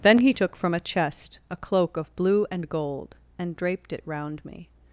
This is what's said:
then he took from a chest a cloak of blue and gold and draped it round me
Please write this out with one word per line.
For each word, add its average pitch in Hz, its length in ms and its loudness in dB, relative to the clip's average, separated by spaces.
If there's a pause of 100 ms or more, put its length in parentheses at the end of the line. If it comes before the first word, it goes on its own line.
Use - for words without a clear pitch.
then 220 180 8
he 254 140 6
took 190 240 0
from 175 180 0
a 170 80 0
chest - 580 -4 (120)
a 180 60 -8
cloak 180 400 0
of 156 180 -8
blue 196 340 2
and 175 200 -6
gold 143 480 -6 (200)
and 175 200 -6
draped 180 340 -4
it - 140 -8
round 151 400 -8
me - 240 -16 (240)